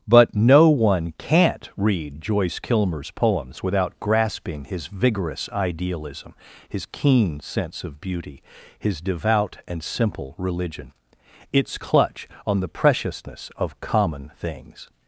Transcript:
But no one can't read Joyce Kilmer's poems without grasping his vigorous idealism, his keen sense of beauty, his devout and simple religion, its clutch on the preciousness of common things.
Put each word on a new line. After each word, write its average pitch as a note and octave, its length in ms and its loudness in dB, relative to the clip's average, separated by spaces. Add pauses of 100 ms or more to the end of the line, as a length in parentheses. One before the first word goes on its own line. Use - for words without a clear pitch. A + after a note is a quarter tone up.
But A#2+ 280 8
no C3 340 8
one G2 480 2
can't - 600 0
read E2 440 -2
Joyce G2+ 380 0
Kilmer's F#2+ 520 -2
poems E2+ 520 -2
without F#2+ 360 -2
grasping G#2+ 680 -2
his F2 220 -6
vigorous G2 680 -2
idealism, F2 800 -4 (340)
his - 180 -8
keen A2+ 540 2
sense - 440 -6
of D2+ 180 -10
beauty, F2 400 -6 (380)
his F#2+ 200 -2
devout F#2+ 580 0 (100)
and F2 160 -6
simple D2+ 540 -4
religion, F2 540 -4 (600)
its C3+ 240 0
clutch - 520 0 (200)
on G2+ 120 0
the F#2 80 -2
preciousness - 920 -2
of F2 240 -4
common D2+ 560 0
things. - 520 -10 (180)